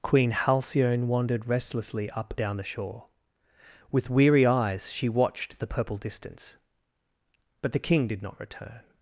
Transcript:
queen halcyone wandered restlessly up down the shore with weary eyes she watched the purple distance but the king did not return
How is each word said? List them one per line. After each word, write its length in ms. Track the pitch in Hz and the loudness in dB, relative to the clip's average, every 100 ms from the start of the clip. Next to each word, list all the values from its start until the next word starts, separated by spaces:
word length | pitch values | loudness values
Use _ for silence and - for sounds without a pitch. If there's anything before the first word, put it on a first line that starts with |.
queen 280 | - 139 120 | 4 4 4
halcyone 720 | 110 - 131 - 143 123 120 | 2 2 2 2 2 2 2
wandered 420 | 120 123 120 120 117 | 2 0 0 -2 0
restlessly 600 | 123 - 120 - 113 104 | 0 0 -2 -4 -6 -6
up 220 | 110 110 - | -8 -8 -4
down 200 | 104 101 | -4 -4
the 60 | |
shore 460 | 95 - 98 110 - _ _ _ _ _ - - _ | -6 -8 -8 -10 -18 _ _ _ _ _ -20 -20 _
with 200 | 135 - | -2 2
weary 360 | 127 143 147 123 | 4 6 8 6
eyes 460 | 127 107 95 - | 4 0 -2 -6
she 160 | - 120 | -4 -2
watched 500 | 113 123 - - - | 2 0 -2 -14 -10
the 80 | 110 | -6
purple 300 | - 113 104 | -4 -4 -6
distance 600 | 107 - - - - - _ _ _ _ _ _ _ _ _ _ | -8 -10 -14 -14 -16 -18 _ _ _ _ _ _ _ _ _ _
but 120 | - | -4
the 80 | 131 | -4
king 260 | - 165 117 | 2 2 2
did 160 | 101 | -4
not 160 | 98 - | -8 -12
return 440 | - - 107 113 _ _ | -16 -14 -14 -16 _ _